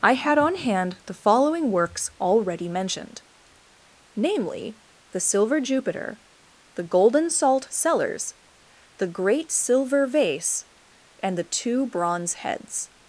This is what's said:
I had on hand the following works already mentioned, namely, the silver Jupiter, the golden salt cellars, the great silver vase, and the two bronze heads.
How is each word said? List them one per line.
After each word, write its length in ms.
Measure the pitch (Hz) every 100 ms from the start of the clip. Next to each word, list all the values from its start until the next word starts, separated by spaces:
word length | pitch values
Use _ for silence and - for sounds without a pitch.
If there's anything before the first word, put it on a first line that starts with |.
I 100 | 196
had 240 | 262 302 294
on 180 | 302
hand 420 | 381 254 190 180 180
the 80 | -
following 580 | 180 208 233 285 330 285
works 380 | 185 170 - - -
already 480 | 180 220 185 170 175
mentioned, 540 | 175 190 - - - _ _ _ _ _ _ _ _ _
namely, 640 | - 285 403 196 - - 214 _ _ _
the 80 | 185
silver 420 | - 202 220 302
Jupiter, 600 | 262 269 262 - - 214 _ _ _ _ _
the 80 | -
golden 480 | 170 180 214 277 330
salt 380 | - 277 262 -
cellars, 680 | - 320 277 139 - - - _ _ _ - _ -
the 100 | 185
great 440 | 170 190 277 330
silver 540 | - - 254 262 277 269
vase, 580 | 302 202 143 - - - _ _ - _ -
and 180 | 196 180
the 60 |
two 420 | 170 - 240 247 262
bronze 480 | 180 175 175 175
heads. 560 | - - - - - - _